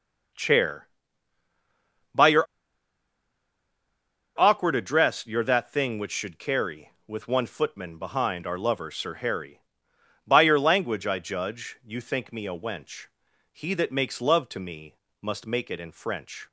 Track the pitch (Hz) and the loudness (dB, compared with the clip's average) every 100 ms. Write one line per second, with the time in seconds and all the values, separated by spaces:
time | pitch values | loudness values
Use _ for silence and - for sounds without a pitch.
0 | _ _ _ - - 135 85 71 - _ | _ _ _ -10 4 4 4 -4 -18 _
1 | _ _ _ _ _ _ _ _ _ _ | _ _ _ _ _ _ _ _ _ _
2 | _ 123 151 151 - _ _ _ _ _ | _ 6 6 6 2 _ _ _ _ _
3 | _ _ _ _ _ _ _ _ _ _ | _ _ _ _ _ _ _ _ _ _
4 | _ _ _ - 185 214 175 131 95 151 | _ _ _ 4 6 6 2 0 0 2
5 | 147 - 117 113 113 123 - 147 135 107 | 2 0 -4 -2 2 2 2 -2 -2 -4
6 | 104 - 101 80 - 135 101 76 78 _ | -6 -6 -8 -8 -4 -2 -2 -8 -18 _
7 | - 107 - 127 120 - - 101 90 82 | -10 -10 0 0 0 -2 -4 -2 -12 -10
8 | 90 131 117 90 85 90 110 110 80 - | -6 -2 -2 -2 -6 -2 -2 -2 -6 -8
9 | 90 78 123 95 71 71 _ _ _ _ | -10 -6 -4 -4 -6 -18 _ _ _ _
10 | _ _ - 139 160 147 147 190 143 107 | _ _ 4 6 6 4 4 2 0 -4
11 | 104 95 85 92 95 120 - - 117 117 | -2 -4 -4 -4 -4 -6 -14 -16 -12 -10
12 | - 135 - 117 101 87 110 90 65 - | -6 -6 -6 -10 -8 -6 -8 -8 -12 -16
13 | - _ _ _ _ - 160 175 165 135 | -18 _ _ _ _ -10 -4 -2 0 0
14 | 135 - 123 165 - 104 92 78 78 _ | -2 -2 4 4 2 -8 -8 -10 -14 _
15 | _ _ 104 101 113 123 120 87 85 - | _ _ -6 -6 -4 -4 -4 -8 -10 -10
16 | 113 92 64 - - | -8 -8 -8 -16 -14